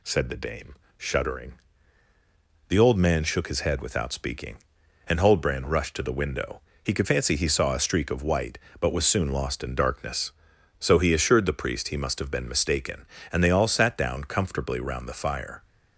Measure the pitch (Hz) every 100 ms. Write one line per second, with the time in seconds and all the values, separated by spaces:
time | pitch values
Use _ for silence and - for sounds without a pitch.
0 | - 78 64 62 57 64 - - _ _
1 | - 67 67 64 62 - _ _ _ _
2 | _ _ _ _ _ _ _ 95 120 104
3 | 90 82 78 92 82 69 80 69 58 -
4 | 58 - 64 58 - - _ _ _ _
5 | - 82 101 98 71 67 65 78 73 -
6 | 64 65 71 65 - - _ _ - 101
7 | - 143 - 78 80 - 73 64 - 87
8 | 73 67 76 73 62 - - - 85 85
9 | 80 104 73 67 69 - 64 64 65 -
10 | - - - _ _ _ _ _ - 95
11 | 87 80 - 120 95 - 65 62 - 71
12 | 65 - 69 67 60 62 - 71 - -
13 | - - - 87 87 92 113 - 113 -
14 | 64 65 - - 92 - 64 64 65 64
15 | 62 - 76 69 - - _ _ _